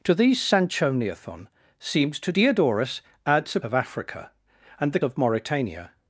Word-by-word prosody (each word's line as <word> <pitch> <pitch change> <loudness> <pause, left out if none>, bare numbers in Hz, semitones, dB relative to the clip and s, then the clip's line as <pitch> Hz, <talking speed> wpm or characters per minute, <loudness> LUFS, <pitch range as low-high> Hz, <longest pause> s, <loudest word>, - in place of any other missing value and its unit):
To 180 - +3
these 250 +4 +4
Sanchoniathon 155 - 0 0.3
seems 150 -1 -1
to 185 - -2
Diodorus 185 - +2 0.2
adds 150 +1 +2
a - - +2
of 115 +2 -8
Africa, 130 -2 -4 0.5
and 145 0 -1
the 185 - +2
of 135 -1 -2
Mauritania." 115 - -2
145 Hz, 140 wpm, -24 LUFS, 120-185 Hz, 0.5 s, these